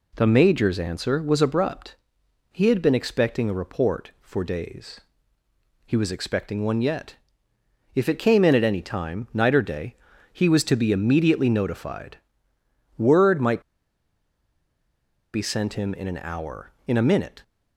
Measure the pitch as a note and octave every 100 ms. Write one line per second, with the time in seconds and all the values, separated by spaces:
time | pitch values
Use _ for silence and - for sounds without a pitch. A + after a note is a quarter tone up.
0 | _ - A2+ A2+ F#3 D#3 G#2 F2+ E2+ E2+
1 | B2 C#3+ D3+ D3+ C#3+ D#3 F#3+ - - -
2 | _ _ _ _ _ - G#3 A3 D#3+ B2
3 | - - A#2 - A2+ F#2 F2 - A#2+ E2+
4 | - _ _ G2+ F2+ F2 - - - -
5 | _ _ _ _ _ _ _ _ _ A#2
6 | G2 F2+ - G2 - G#2 G#2+ A2+ B2+ D#3
7 | - - _ _ _ _ _ _ _ -
8 | B2+ D3+ A3 A3 F3+ C3 A2+ F#2+ E2 F#2+
9 | D#2+ F2+ A#2+ G#2+ A#2 C#3 G2+ D2+ G#2 _
10 | _ _ _ - F3+ D#3 - B2 A2+ G2
11 | G#2+ D3 E3 D#3+ B2+ G#2+ F#2+ E2+ - -
12 | - - _ _ _ _ _ _ _ -
13 | A2+ D#3+ G3 E3+ A#2+ A2+ _ _ _ _
14 | _ _ _ _ _ _ _ _ _ _
15 | _ _ _ A2 - A2 G#2 G#2+ G2+ F#2+
16 | F#2+ F2 E2 E2+ D#2 A1+ - _ - A#2+
17 | A#2+ G#3 - - _ _ _